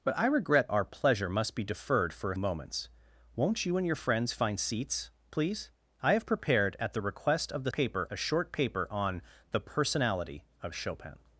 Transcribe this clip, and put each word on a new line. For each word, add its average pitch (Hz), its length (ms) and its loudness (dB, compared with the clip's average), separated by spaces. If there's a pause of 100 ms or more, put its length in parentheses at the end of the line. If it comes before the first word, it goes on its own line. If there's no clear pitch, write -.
But - 140 0
I 175 80 2
regret 190 440 4
our 101 140 4
pleasure 101 460 2
must 107 260 0
be 107 80 -4
deferred 101 480 0
for 98 200 -4
a 90 60 -2
moments. 92 520 -4 (460)
Won't 196 300 0
you 180 120 0
and 185 80 0
your 165 100 0
friends 117 380 0
find 104 260 0
seats, - 520 -4 (200)
please? 165 400 -4 (300)
I 139 120 4
have 226 120 2
prepared 107 540 2
at - 140 -4
the 110 80 -2
request 143 500 0
of 135 140 -6
the 131 60 0
paper 104 380 -2
a 104 60 -6
short 170 360 -2
paper 107 380 0
on 98 320 -2 (300)
'The 107 80 0
Personality 98 840 0 (180)
of 87 100 -6
Chopin. - 440 -8 (220)